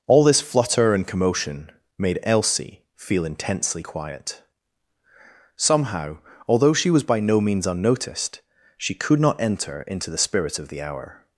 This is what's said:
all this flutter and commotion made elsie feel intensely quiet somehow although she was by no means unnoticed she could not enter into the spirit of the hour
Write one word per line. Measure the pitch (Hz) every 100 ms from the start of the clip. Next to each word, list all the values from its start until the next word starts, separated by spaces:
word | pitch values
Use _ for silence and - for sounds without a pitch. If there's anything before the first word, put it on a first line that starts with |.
| -
all | 135
this | 147 139
flutter | - 135 120 - 113
and | 101
commotion | 92 95 92 90 - 71 80 _ _ -
made | 95 87
elsie | - 110 - - - - _
feel | _ - 95
intensely | 80 76 - 98 - 82
quiet | - 82 76 69 - - _ _ _ _ _ _ _ - - - _ -
somehow | - 151 135 92 76 78 _ - -
although | 117 139
she | 156 180
was | 160
by | - 113
no | 107 110
means | 104 98 92
unnoticed | 87 104 127 - 87 - - _ _ _ _
she | -
could | - - 151
not | 151 -
enter | 113 98 - 71
into | - 95 -
the | 80
spirit | - 101 85 -
of | 73
the | 87
hour | 73 69 - - _